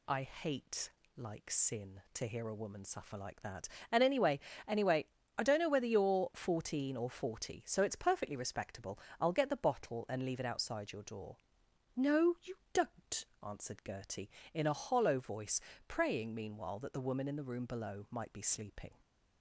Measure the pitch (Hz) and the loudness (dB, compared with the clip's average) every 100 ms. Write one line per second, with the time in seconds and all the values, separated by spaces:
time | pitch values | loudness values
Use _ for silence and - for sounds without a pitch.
0 | - 135 135 - 165 135 _ - - _ | 0 -2 -2 -4 -2 -2 _ -6 -6 _
1 | _ - 113 107 - - - 117 98 95 | _ -12 -10 -10 -2 2 2 0 -8 -14
2 | - - 120 120 113 107 110 101 98 - | -12 -6 -4 -2 -4 -4 -6 -4 -4 -6
3 | - 104 98 - 104 95 - - - 233 | -8 -8 -8 -8 -8 -8 -10 -14 0 4
4 | 262 277 175 139 - - - 214 196 156 | 6 6 4 4 -6 -14 -2 2 6 4
5 | - _ _ - 240 302 339 277 240 220 | 2 _ _ 0 4 4 6 4 6 6
6 | 196 190 185 - - 165 - 151 135 127 | 6 4 2 -2 0 0 0 -2 -2 -2
7 | 123 - 127 110 - - - - 196 - | -4 -2 -4 -2 -8 -8 -2 2 2 4
8 | 349 - - 135 123 - 107 - 95 101 | 2 2 0 -2 -2 -4 -6 -8 -10 -10
9 | - - 170 185 277 262 156 131 - 117 | -14 0 2 2 2 2 2 0 -6 -8
10 | - 127 131 127 123 113 - 110 104 104 | -2 -2 -2 -2 -2 -2 -2 -2 -6 -10
11 | 104 104 95 110 _ _ _ _ _ - | -10 -10 -10 -14 _ _ _ _ _ 0
12 | 269 302 339 349 - 381 _ - 320 - | 4 6 6 4 -8 -16 _ 2 2 -4
13 | _ - - _ 104 101 - 104 - 98 | _ -6 -6 _ -10 -8 -8 -8 -8 -8
14 | 98 - 101 - - - 151 - - 247 | -8 -8 -10 -14 -10 -2 0 0 2 4
15 | 202 135 - 107 104 - - - _ - | 6 4 0 -8 0 -2 -2 -20 _ 0
16 | 330 147 113 113 107 107 90 101 139 143 | 2 2 -2 -4 -6 -6 -6 -4 -4 -4
17 | 131 131 139 147 135 123 123 120 104 101 | -2 0 -2 -4 -4 -6 -4 -4 -4 -8
18 | 101 117 110 104 - - 104 - - - | -8 -6 -6 -4 -2 -2 -4 -10 -12 -16
19 | _ _ _ _ | _ _ _ _